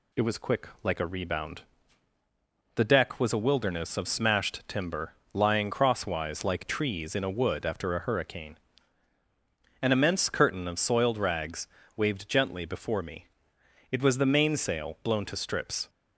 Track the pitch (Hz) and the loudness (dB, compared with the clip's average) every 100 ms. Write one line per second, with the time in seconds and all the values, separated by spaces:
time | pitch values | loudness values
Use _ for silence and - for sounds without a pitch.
0 | _ - 113 - - 117 - - 95 90 | _ -2 -2 -2 -2 -2 -4 -4 -2 0
1 | 87 92 87 78 76 78 - _ _ _ | -2 -2 -2 -4 -4 -10 -16 _ _ _
2 | _ _ _ _ _ _ _ - 110 139 | _ _ _ _ _ _ _ 0 6 6
3 | 123 - 120 113 117 139 104 85 82 - | 6 0 0 2 2 0 0 -2 -4 -4
4 | 90 - 113 107 - - - 107 90 78 | -4 0 2 2 0 -6 -6 -6 -4 -4
5 | 80 _ _ 98 104 107 104 - 135 120 | -6 _ _ 2 4 4 0 2 2 2
6 | - 82 78 78 98 90 - - 147 87 | -2 -4 -4 -2 -2 -2 -4 -4 -2 -2
7 | 78 101 95 98 123 76 80 80 95 87 | -4 -4 -2 0 0 0 -2 -2 -2 -2
8 | 101 101 80 87 78 78 _ _ _ _ | -2 -4 -4 -10 -14 -18 _ _ _ _
9 | _ _ _ _ _ _ _ _ 131 131 | _ _ _ _ _ _ _ _ 2 4
10 | 147 185 - - 139 90 90 87 - 117 | 4 2 -2 2 2 2 -6 -4 0 2
11 | 120 107 98 82 78 73 - - - - | 2 0 -2 -2 -4 -8 -12 -18 -18 0
12 | 107 98 - 135 135 87 87 92 - 104 | 0 0 0 0 0 -4 -6 -6 -2 -4
13 | 82 78 - _ _ _ _ _ _ 123 | -4 -12 -18 _ _ _ _ _ _ 2
14 | 139 127 135 147 151 151 - 80 78 - | 2 4 4 4 4 0 -2 -2 -4 -6
15 | 113 107 104 95 - 87 - - - _ | 0 0 0 -8 -4 -4 -4 -8 -8 _
16 | _ | _